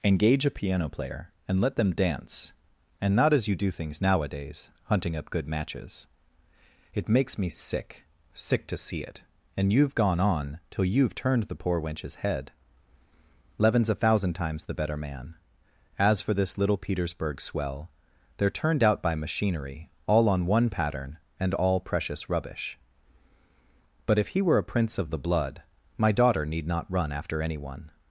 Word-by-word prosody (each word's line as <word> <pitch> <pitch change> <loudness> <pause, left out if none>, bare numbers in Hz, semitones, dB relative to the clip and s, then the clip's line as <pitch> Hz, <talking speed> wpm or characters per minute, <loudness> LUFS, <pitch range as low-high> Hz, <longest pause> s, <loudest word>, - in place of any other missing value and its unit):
Engage 110 +8 +5
a - - +2
piano 95 - -2
player, - - -9 0.2
and 95 0 +1
let 130 +6 +1
them 100 -6 +2
dance, 85 -7 -1 0.5
and 100 0 +1
not 150 +7 +5
as 125 -8 +4
you 100 - +1
do 100 +2 -1
things 80 -2 -6
nowadays, 75 -7 -1
hunting 85 -5 0
up 75 -1 -8
good 80 -4 -4
matches. 75 0 -6 0.9
It - - -3
makes 130 +4 +3
me 95 -4 -1
sick, - - 0 0.3
sick - - +5
to - - -4
see - - +5
it, - - -14 0.3
and 95 0 +2
you've 140 +5 +4
gone 100 -8 +2
on 75 -7 0
till 95 - -1
you've 125 +7 +2
turned 130 -3 +1
the - - -8
poor 90 -1 -1
wench's 80 -1 -6
head. - - -4 1.1
Levin's 110 +1 +4
a - - 0
thousand 110 -6 +3
times 80 -3 -3
the - - -6
better 75 -1 -3
man. 70 +1 -9 0.6
As 105 +1 +5
for 105 +1 0
this 100 -1 0
little 100 +1 +2
Petersburg 85 -7 -4
swell, 75 +2 -4 0.5
they're 100 - +2
turned 155 +3 0
out 105 -1 +4
by 85 -2 +1
machinery, 75 -2 -4 0.2
all 110 +2 +6
on 90 -3 +1
one 115 +4 +3
pattern, 75 -4 -5 0.2
and 95 0 -1
all 95 -1 +2
precious - - -3
rubbish. - - -5 1.3
But 105 - +4
if 105 - +2
he 190 - 0
were 180 -5 +4
a - - +2
prince 115 -2 +1
of 85 -6 -3
the 80 - -3
blood, 80 -4 -2 0.3
my 110 -1 +4
daughter 120 -6 +4
need 80 +1 -4
not 85 +1 -3
run 90 -5 -1
after 75 +2 -5
anyone." 75 -1 -6
95 Hz, 170 wpm, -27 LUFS, 80-105 Hz, 1.3 s, all